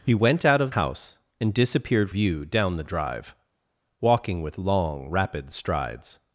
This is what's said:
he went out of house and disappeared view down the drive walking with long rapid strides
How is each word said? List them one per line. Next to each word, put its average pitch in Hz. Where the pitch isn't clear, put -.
he 120
went 117
out 143
of 131
house 82
and 110
disappeared 117
view 90
down 92
the 80
drive 73
walking 113
with 76
long 82
rapid 78
strides 64